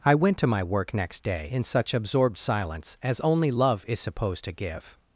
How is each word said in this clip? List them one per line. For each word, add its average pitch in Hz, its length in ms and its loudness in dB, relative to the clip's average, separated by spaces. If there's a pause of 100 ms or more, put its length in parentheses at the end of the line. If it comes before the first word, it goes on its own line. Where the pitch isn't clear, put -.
I 143 120 6
went 185 240 4
to 151 80 2
my 104 160 2
work 92 300 -2
next 95 300 -4
day 82 280 -4
in 123 120 -2
such - 300 0
absorbed 123 460 2
silence 85 640 -4
as 123 160 -2
only 160 320 2
love 120 360 2
is 113 120 -2
supposed 98 460 -4
to 95 60 -6
give. 85 460 -10 (180)